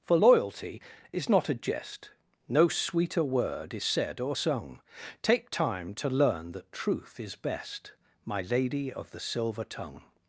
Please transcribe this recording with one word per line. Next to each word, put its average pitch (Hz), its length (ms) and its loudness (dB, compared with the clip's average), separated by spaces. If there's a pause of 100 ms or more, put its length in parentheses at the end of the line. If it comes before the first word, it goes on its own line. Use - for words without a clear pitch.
For 175 160 4
loyalty 156 640 4 (320)
is 170 160 -4
not 196 200 6
a 143 60 2
jest, - 560 -6 (380)
No 156 200 6
sweeter 170 560 0
word 90 500 -2
is 107 100 -6
said 98 380 -2
or 135 160 -2
sung, 127 460 -2 (420)
Take - 280 2
time 98 440 -2
to - 140 -4
learn 104 440 2
that 90 200 -12
truth - 460 -4
is 107 180 -8
best, - 560 -8 (320)
My 101 180 -4
Lady 127 500 0
of - 200 -10
the - 80 -12
Silver 113 440 -4
Tongue. 71 380 -10 (260)